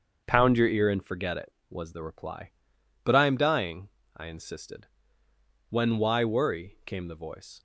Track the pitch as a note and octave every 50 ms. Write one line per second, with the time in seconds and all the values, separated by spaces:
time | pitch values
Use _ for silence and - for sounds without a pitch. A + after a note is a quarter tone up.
0 | _ _ _ _ _ - - B2 B2 B2+ B2 A#2 A#2 G#2+ A2 G#2 G#2 G#2 G2+ F#2+
1 | - - F#2 F2+ F#2 F2+ E2+ D#2 - - _ _ _ _ - F2+ E2+ D#2+ D#2+ E2
2 | D#2+ D#2+ - - - E2 E2 - - - _ _ _ _ _ _ _ _ _ _
3 | _ - A#2+ C3+ C#3+ C#3+ C3+ A#2+ C#3+ D#3 D#3+ C3 G2 E2+ D#2+ F2 G2 - _ _
4 | _ _ _ - D#2+ E2 E2 D#2+ - - - - - - - - - _ _ _
5 | _ _ _ _ _ _ _ _ _ _ _ _ _ _ A2 A2+ A#2 A#2 A2+ A2
6 | G#2+ A2 A2+ A#2+ A#2+ A2+ G#2+ B2 D3+ C#3 F#2 E2 F2 F2+ - _ _ - G#2 F#2
7 | F2 E2+ D#2+ D#2 D#2+ D#2 - - - - - -